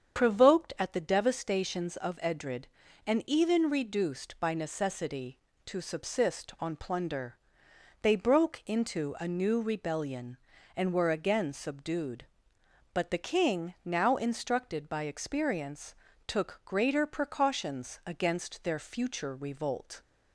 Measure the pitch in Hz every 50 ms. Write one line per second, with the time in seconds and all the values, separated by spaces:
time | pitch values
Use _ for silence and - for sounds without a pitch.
0 | _ _ _ - 247 233 208 202 254 269 311 330 - - - - 190 - - 185
1 | 156 - 190 196 208 247 247 - - - 202 190 185 - - 180 175 175 - -
2 | - 170 175 - 160 165 165 147 - 139 127 123 127 _ _ _ - - - -
3 | _ - 220 226 - - 277 311 339 330 349 339 320 302 294 285 254 208 202 208
4 | 196 156 131 - - - - - 170 165 160 160 156 151 - - 202 190 - -
5 | 175 143 143 135 127 127 135 _ _ _ _ _ _ - - 190 160 - - 156
6 | - - - - 240 185 - - - - - _ 165 165 156 - - - 180 180
7 | 180 165 151 135 127 120 - _ _ _ _ _ _ _ - - - - _ _
8 | - 214 220 185 - 233 269 311 330 320 - - _ - 214 226 233 - - 170
9 | 151 143 - - 170 175 175 175 185 208 226 233 220 220 220 202 - 170 160 160
10 | 151 139 131 123 123 120 123 _ _ _ - - - - _ - 185 185 175 180
11 | 175 165 160 156 160 190 208 226 190 143 139 - - 156 143 139 - - 165 175
12 | 156 135 117 120 - _ _ _ _ _ _ _ _ _ _ _ _ _ _ 180
13 | 175 - - 170 - - - 359 359 269 196 175 165 175 - _ _ 175 175 170
14 | 185 233 262 - - 240 233 - - - 240 247 247 _ 170 151 147 - 160 151
15 | 151 147 143 - - - - 285 311 294 208 165 143 143 147 - - - - -
16 | _ - _ _ _ - - 214 180 - - - _ - 190 196 226 269 277 294
17 | 302 294 - - 285 - - - 277 277 269 - - 156 139 127 127 - - -
18 | _ 175 175 _ 185 170 165 175 - - - - - 180 160 147 - - - -
19 | 247 - - - - 139 131 131 143 143 139 - 156 143 127 - - _ - -
20 | _ _ _ _ _ _